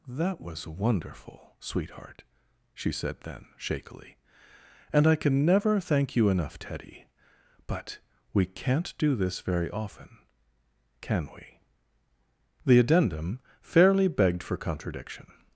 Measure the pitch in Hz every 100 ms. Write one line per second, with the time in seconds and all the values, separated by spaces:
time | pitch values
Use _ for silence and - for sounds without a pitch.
0 | - 127 180 185 85 78 - 82 110 104
1 | 73 - - - - _ - 95 78 -
2 | - - _ _ _ _ _ - 92 -
3 | 71 - 85 69 - _ - 71 - -
4 | - _ _ _ - - - - _ 147
5 | 151 156 143 135 156 196 214 208 - 143
6 | 139 123 104 92 76 - - 82 - -
7 | - _ _ _ _ _ - 90 - -
8 | _ _ _ 104 90 - 131 139 175 -
9 | 151 120 92 - - 87 85 107 104 -
10 | - - _ _ _ _ _ _ _ _
11 | - 104 73 - - _ _ _ _ _
12 | _ _ _ _ _ _ - 123 120 170
13 | 123 78 82 120 _ _ - 165 190 196
14 | 190 - 92 87 - 92 - 78 87 71
15 | - - - - _